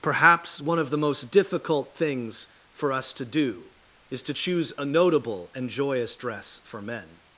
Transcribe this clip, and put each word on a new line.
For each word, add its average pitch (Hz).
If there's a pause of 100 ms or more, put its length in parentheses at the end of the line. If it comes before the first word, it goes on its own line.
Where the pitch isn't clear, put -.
Perhaps 160
one 165
of 143
the 147
most 147
difficult 165
things 127 (260)
for 139
us 131
to 131
do 117 (380)
is 127
to 151
choose 170
a 143
notable 139
and 127
joyous 127
dress 110
for 107
men. 98 (180)